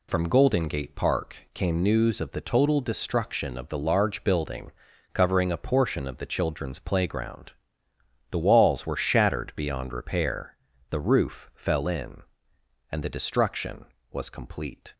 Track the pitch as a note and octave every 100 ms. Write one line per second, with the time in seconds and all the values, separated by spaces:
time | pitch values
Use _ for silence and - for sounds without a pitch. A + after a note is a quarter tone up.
0 | - F2+ E2+ B2 C#3 F2+ D#2+ D2+ C#2 -
1 | E2+ B1+ - - - - F#2 E2 F#2+ A2
2 | A2+ G#2+ D#2 F2 - A#2+ C#3+ D3 A#2+ A2
3 | - A#2+ A2 - C#2 B1+ B1+ D2 D2+ F#2
4 | G#2 - - F2+ D#2 A#1 G1+ _ _ _
5 | _ - F2+ F#2 F#2 E2+ - C3 C3 -
6 | C2+ B1+ C2+ - E2 D#2+ C#2 C2 - F#2+
7 | F2+ C2+ A1+ - - _ _ _ _ _
8 | _ _ _ F2 F2 A#2 F#2+ C2+ - D2
9 | - A#2 G#2 C2 G#1+ - D2 C2+ C2 B1
10 | - F2 D2 G1+ - _ _ _ _ D2+
11 | E2 B2+ D#2+ - - _ - D2 D#2 E2
12 | A1+ - - _ _ _ _ _ _ D#2
13 | D2 C2+ - B2 A2 - - G1+ - _
14 | _ - - - B1 - D2+ - -